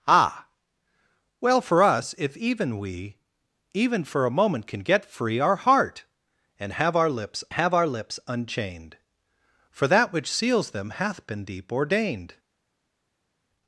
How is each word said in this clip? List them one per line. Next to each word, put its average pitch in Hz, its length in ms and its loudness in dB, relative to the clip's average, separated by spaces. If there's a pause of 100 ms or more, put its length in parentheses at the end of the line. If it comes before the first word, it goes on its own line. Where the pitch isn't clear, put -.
Ah! 143 400 4 (920)
well 247 220 4
for 175 220 4
us, 135 340 2
if 143 180 -6
even 220 420 -2
we, 98 400 -8 (560)
Even 226 300 0
for 139 220 -2
a 120 60 2
moment, 160 340 0
can 107 140 -8
get 180 260 0
free 113 340 -2
Our 175 180 2
heart, 247 480 0 (540)
and 101 140 -6
have 165 220 0
our 165 160 4
lips 110 400 -6
have 170 200 0
our 170 160 2
lips 113 400 -8
unchained; 101 720 -6 (720)
For - 160 -2
that 196 260 4
which 160 200 -4
seals 226 400 -2
them 101 180 -6
hath - 380 -8
been 104 160 -8
deep 95 280 -10
ordained! 147 640 -2 (1300)